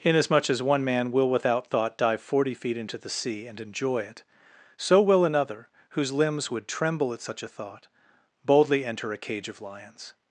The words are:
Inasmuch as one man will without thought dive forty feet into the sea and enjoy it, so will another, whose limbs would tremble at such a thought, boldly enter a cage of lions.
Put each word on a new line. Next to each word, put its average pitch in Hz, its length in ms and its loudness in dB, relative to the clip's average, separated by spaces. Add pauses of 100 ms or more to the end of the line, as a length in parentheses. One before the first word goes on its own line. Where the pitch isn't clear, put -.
Inasmuch 156 460 2
as 123 140 0
one 139 200 0
man 123 280 -2
will 131 180 2
without 127 400 0
thought 113 280 -2
dive 113 240 0
forty 139 320 -2
feet 120 220 -4
into 113 220 -10
the - 120 -14
sea 110 360 -6
and 110 140 -14
enjoy 117 400 -4
it, 107 240 -10 (520)
so - 260 6
will 190 240 6
another, 143 420 -2 (220)
whose 139 220 -2
limbs 151 380 0
would 110 180 -6
tremble 156 460 -2
at 113 80 -10
such - 220 -10
a 113 40 -12
thought, 104 400 -14 (560)
boldly 143 400 4
enter 113 280 -6
a 104 60 -6
cage 107 300 -8
of 110 140 -14
lions. 101 520 -16 (160)